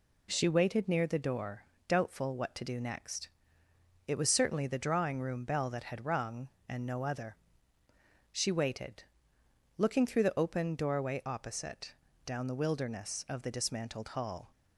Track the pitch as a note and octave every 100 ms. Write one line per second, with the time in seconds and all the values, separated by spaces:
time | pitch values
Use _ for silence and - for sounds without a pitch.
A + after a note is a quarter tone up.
0 | _ _ - - E3+ D#3+ F#3 A3 G3 E3+
1 | E3 D#3+ C3+ B2 G#2 G2+ - _ - F3
2 | F3+ - C3+ B2+ B2 - B2 B2 A#2+ A2+
3 | - - - _ _ _ _ _ _ _
4 | - D3 D3+ - B3+ D#3 C#3 C3 C#3+ E3+
5 | D#3+ C3+ C3 B2 B2 D3 B2+ A#2+ - A2+
6 | C3 D#3+ A#2 A#2 C3+ _ - B2 B2 B2
7 | C3+ C#3 A2+ - _ _ _ _ _ _
8 | _ _ _ - G3+ E3 C#3 B2 B2+ -
9 | - _ _ _ _ _ _ - G#3+ C4+
10 | B3 A#3 G3+ - E3 F3+ E3+ D#3 D3 C#3+
11 | C3+ C#3 - B2+ A#2+ - D3 - - -
12 | _ _ - B2 B2+ B2+ D#3 D3 B2+ G#2+
13 | G#2 - - C3 B2 A#2+ - A#2 A#2 A2+
14 | A2 C3+ A#2 F2+ - _ _